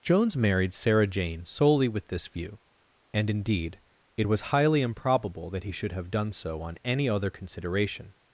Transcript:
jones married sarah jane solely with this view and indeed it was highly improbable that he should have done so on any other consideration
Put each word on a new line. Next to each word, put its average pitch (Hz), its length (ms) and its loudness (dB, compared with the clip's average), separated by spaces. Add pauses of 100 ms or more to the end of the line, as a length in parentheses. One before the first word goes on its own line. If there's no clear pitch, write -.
jones 202 340 2
married 95 380 2
sarah 107 340 4
jane 85 380 -4
solely 143 420 4
with 107 200 -4
this 90 200 -6
view 87 320 -10 (540)
and 107 160 0
indeed 101 500 -2 (380)
it 107 100 2
was 107 140 2
highly 147 420 2
improbable 113 680 -2
that 92 140 -4
he 98 80 -6
should 92 200 -6
have 90 180 -6
done 107 220 -2
so 80 300 -6
on 85 220 -8
any 131 240 0
other 101 220 0
consideration 92 840 -4 (200)